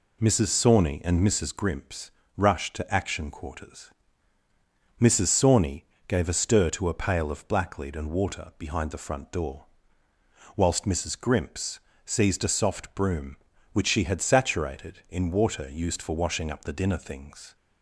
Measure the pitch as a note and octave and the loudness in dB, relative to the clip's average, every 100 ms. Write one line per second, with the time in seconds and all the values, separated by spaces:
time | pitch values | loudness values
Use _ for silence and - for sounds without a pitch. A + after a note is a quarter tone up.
0 | _ _ A2 - G2+ - A#2+ A2+ D#2+ D2+ | _ _ 2 4 2 4 6 6 4 0
1 | F2 F2 G2+ - D#2 - G2+ C#2 - - | 0 4 4 0 -6 -4 -4 -4 -10 -18
2 | - _ _ - G2+ F2 - - - G2 | -18 _ _ 2 2 2 -6 -8 -2 -2
3 | - - D2+ - C#2 - - - - _ | -2 -8 -8 -10 -14 -14 -20 -20 -20 _
4 | _ _ _ _ _ _ _ _ _ _ | _ _ _ _ _ _ _ _ _ _
5 | A#2 - F2 - C3+ B2 D2+ D2 _ _ | 4 4 2 4 6 6 4 -4 _ _
6 | - F2+ E2+ F2 - A2 E2 - F2 D#2+ | -2 -2 0 -2 4 4 4 0 -4 -2
7 | - F2+ D2+ D2 - G2+ F2 - C#2 D#2 | -2 -2 -2 -6 -2 -2 -2 -10 -10 -8
8 | D2+ E2+ G2 - - _ D#2+ E2 D#2 D#2 | -4 -2 -2 -6 -16 _ -6 -4 -4 -8
9 | - C#2+ C#2 F2+ D#2 C#2 - _ _ _ | -8 -10 -6 -6 -6 -8 -20 _ _ _
10 | _ _ _ _ - - F2+ E2+ G#2 F2+ | _ _ _ _ -14 2 2 2 -2 -2
11 | - - A#2+ A#2+ C#2 - - - _ _ | -4 -6 2 2 0 -10 -10 -12 _ _
12 | - - G2+ F2 G#2 - G#2 - - - | -8 0 2 2 -2 0 -2 -2 -12 -4
13 | G2 E2 C2+ C2+ _ _ _ G#2 F#2 A2+ | -2 -2 -6 -16 _ _ _ -2 0 0
14 | F2+ F2+ - C3 - - C#2+ C#2 E2+ - | 0 -2 2 2 2 -4 -6 -8 -16 -18
15 | _ F2+ F2 F#2+ A2 - C2+ D2+ E2+ - | _ -4 -2 2 0 -2 -10 -6 -4 -4
16 | - D#2+ E2+ - D#2 D2 - D2+ F#2+ F2+ | -6 -4 -2 -4 -6 -8 -10 -4 -2 -2
17 | - C2+ C#2+ - - _ _ _ | -8 -14 -14 -20 -20 _ _ _